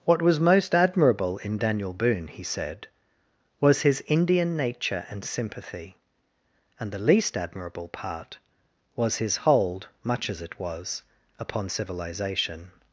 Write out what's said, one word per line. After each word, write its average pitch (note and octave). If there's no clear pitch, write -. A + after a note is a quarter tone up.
What E3
was E3
most F3+
admirable C#3+
in G#2
Daniel G#2
Boone, F#2
he -
said, -
was C#3+
his C#3
Indian E3+
nature B2
and G2+
sympathy; F#2+
and G#2
the G2
least D#3+
admirable F2
part -
was A#2
his A2
hold, G2
much A#2+
as E2+
it -
was, F2
upon G#2
civilization. F2+